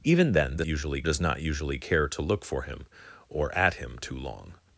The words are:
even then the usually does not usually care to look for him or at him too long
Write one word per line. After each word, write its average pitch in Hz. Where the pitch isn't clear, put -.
even 170
then 73
the 80
usually 73
does 76
not 78
usually 76
care 76
to -
look 95
for 65
him -
or 76
at 92
him 58
too -
long 50